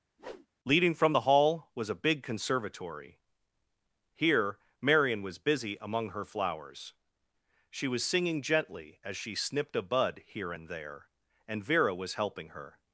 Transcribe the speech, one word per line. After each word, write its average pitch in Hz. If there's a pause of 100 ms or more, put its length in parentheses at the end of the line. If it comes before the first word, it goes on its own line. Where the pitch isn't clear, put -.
(640)
Leading 165
from 156
the 135
hall 147
was 110
a 104
big 151
conservatory. 95 (960)
Here 120 (200)
Marion 135
was 92
busy 120
among 110
her 98
flowers. 80 (800)
She -
was 123
singing 170
gently 92
as 98
she 107
snipped -
a 117
bud 101
here 90
and 82
there, 76 (420)
and 110
Vera 123
was 92
helping 92
her. 73 (140)